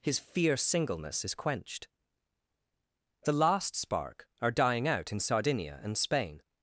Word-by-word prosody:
His 145 -5 +1
fierce 160 -7 +1
singleness 85 - 0
is - - -3
quenched. - - -5 1.4
The 150 - +3
last 160 +6 +3
spark - - -4
are 120 0 +2
dying 125 +3 +2
out 160 - 0
in 105 - -4
Sardinia 110 - 0
and 105 +1 -5
Spain. 75 -5 0
125 Hz, 135 wpm, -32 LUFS, 105-150 Hz, 1.4 s, The